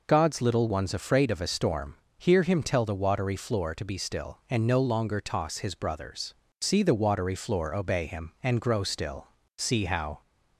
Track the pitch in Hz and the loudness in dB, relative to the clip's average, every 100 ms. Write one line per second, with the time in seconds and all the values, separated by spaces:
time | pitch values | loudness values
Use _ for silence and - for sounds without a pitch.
0 | - 151 160 - 120 117 117 98 95 - | 4 4 4 2 2 4 2 0 0 -4
1 | - 135 139 87 87 - 110 78 69 - | 2 2 4 0 -4 0 0 -2 -6 -14
2 | _ _ - 185 165 180 - 135 107 95 | _ _ 4 4 6 2 2 0 0 0
3 | 98 101 98 95 - 110 82 82 98 95 | 2 2 0 -4 -2 -2 -2 -4 -6 -6
4 | - 90 67 - _ 120 113 127 131 113 | -4 -6 -6 -12 _ 0 2 2 2 0
5 | 110 104 - 98 78 - - - 92 78 | 0 -4 -4 -4 -4 -6 -8 -4 -4 -4
6 | - - - - _ _ - 196 180 110 | -10 -10 -12 -12 _ _ 0 2 4 4
7 | 107 98 92 95 - 95 78 95 98 92 | 2 2 -2 -4 -2 -2 0 -4 -2 -2
8 | 76 82 80 _ 131 120 123 107 98 - | -2 -8 -10 _ -2 0 0 0 -2 -4
9 | 76 71 - _ _ - - 117 90 87 | -6 -6 -16 _ _ -8 -2 0 0 -2
10 | 76 76 _ _ _ | -4 -8 _ _ _